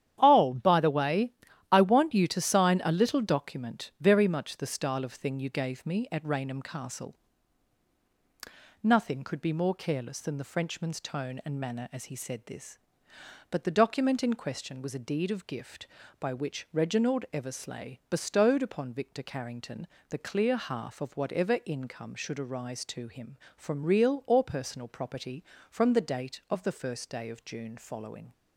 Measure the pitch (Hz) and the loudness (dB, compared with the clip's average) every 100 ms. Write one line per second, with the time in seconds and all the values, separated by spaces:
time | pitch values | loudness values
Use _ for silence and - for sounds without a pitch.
0 | _ - 277 269 135 127 - 170 151 143 | _ 4 8 8 6 4 4 6 4 2
1 | 139 175 247 _ - _ _ 190 190 247 | 0 0 -2 _ -20 _ _ 6 8 6
2 | 320 208 170 - - 196 180 180 165 170 | 6 4 4 2 2 4 6 4 2 2
3 | 240 285 214 143 - 139 120 - - _ | 2 2 2 0 -2 -10 -10 -10 -16 _
4 | 175 208 202 156 - - 139 - 143 131 | 6 6 4 0 -6 -8 -8 -4 -2 -2
5 | 127 - 143 135 135 143 131 127 156 190 | -4 -6 -6 -4 -4 -4 -4 -6 -4 -4
6 | 247 160 151 143 135 135 - 156 123 - | -4 -6 -2 -4 -4 -8 -8 -10 -10 -10
7 | 120 - _ _ _ _ _ _ _ _ | -12 -16 _ _ _ _ _ _ _ _
8 | _ _ _ _ - - - _ 214 233 | _ _ _ _ -20 -20 -20 _ 4 4
9 | - 135 139 147 165 160 180 180 - 139 | 4 -6 -4 -4 -2 0 0 0 -2 -4
10 | 120 - - 143 139 175 165 - 165 156 | -4 -8 -6 -6 -4 -4 -4 -4 -6 -6
11 | - 147 127 131 151 139 131 120 123 131 | -8 -8 -6 -8 -6 -6 -6 -6 -8 -12
12 | - 127 - 120 - - - - _ _ | -12 -12 -8 -10 -10 -14 -16 -20 _ _
13 | _ - - - _ - - 165 220 - | _ -20 -20 -20 _ -2 0 4 4 4
14 | 262 254 240 233 - 135 - 131 131 127 | 0 2 0 -2 -6 -8 -10 -10 -8 -8
15 | 117 147 180 208 - 123 - - - - | -4 -2 -2 -4 -6 -12 -12 -20 -20 -20
16 | - _ 139 127 143 - - 156 165 220 | -20 _ -6 -4 -6 -6 -4 0 2 4
17 | 240 262 - 151 131 - - 123 117 131 | 2 0 -2 -6 -6 -10 -10 -10 -12 -16
18 | _ 170 - 202 220 269 262 - 131 120 | _ -4 0 4 6 4 -2 -6 -8 -8
19 | 135 - - 135 120 120 - 120 175 _ | -8 -10 -10 -8 -8 -10 -10 -12 -12 _
20 | _ 147 - 196 226 247 - 120 120 - | _ -8 -4 0 2 0 -4 -6 -6 -8
21 | 139 - 139 - 180 247 - 143 127 - | -8 -4 -4 -2 0 0 -2 -6 -6 -10
22 | 113 - - 139 127 127 123 127 - - | -12 -10 -8 -6 -6 -6 -8 -10 -10 -10
23 | 117 131 117 139 - _ - 143 156 202 | -10 -12 -16 -18 -20 _ -6 -2 2 4
24 | 240 277 - 247 254 143 123 131 120 - | 4 2 4 4 4 -4 -6 -10 -12 -8
25 | 127 131 131 131 _ - _ - 240 233 | -8 -8 -10 -12 _ -20 _ 2 4 4
26 | 165 127 131 - _ 196 196 - 131 120 | 2 -4 -4 -12 _ -4 -4 -4 -6 -6
27 | - 123 113 117 - 117 113 117 - 117 | -8 -8 -8 -12 -12 -10 -10 -14 -10 -10
28 | 110 107 117 _ _ | -10 -12 -16 _ _